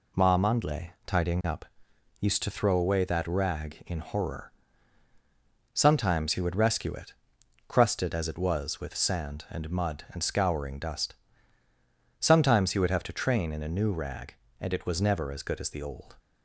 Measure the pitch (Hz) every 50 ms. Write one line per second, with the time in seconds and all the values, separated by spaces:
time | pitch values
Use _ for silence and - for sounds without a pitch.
0 | _ _ _ 92 95 92 92 90 98 107 120 120 90 80 73 76 82 82 - _
1 | _ - - 90 82 85 85 90 - 85 78 - - - _ - - _ _ _
2 | _ _ _ _ - 101 - - - 104 - - - 101 92 90 87 92 98 95
3 | 92 - 87 85 82 85 87 95 95 92 82 76 78 76 - - - - 90 80
4 | 76 - - 104 92 76 67 - - - _ _ _ _ _ _ _ _ _ _
5 | _ _ _ - _ _ _ _ _ _ _ _ _ _ _ - - 147 156 139
6 | 107 95 85 80 78 76 - 92 90 87 87 98 110 113 - - - 87 80 76
7 | - - - _ _ _ _ _ _ _ _ _ _ _ - 127 120 113 - -
8 | 92 80 82 82 82 82 - - 90 92 82 76 71 - - - - 73 - -
9 | - - 95 85 76 71 73 76 - - - 85 78 78 85 92 87 82 76 76
10 | - - - 85 - - - 107 95 90 85 76 71 69 69 71 80 80 73 -
11 | - - - _ _ _ _ _ _ _ _ _ _ _ _ _ _ _ _ _
12 | _ _ _ _ - - 160 165 143 135 123 104 95 - - 101 92 85 92 87
13 | - - - - - 135 123 110 87 80 78 76 76 78 85 95 107 107 92 82
14 | 73 69 65 58 62 - - _ _ _ _ - - 95 92 90 - 90 85 80
15 | 101 104 101 85 76 69 71 69 - - 78 - 76 - - 73 73 73 65 -
16 | - - - - _ _ _ _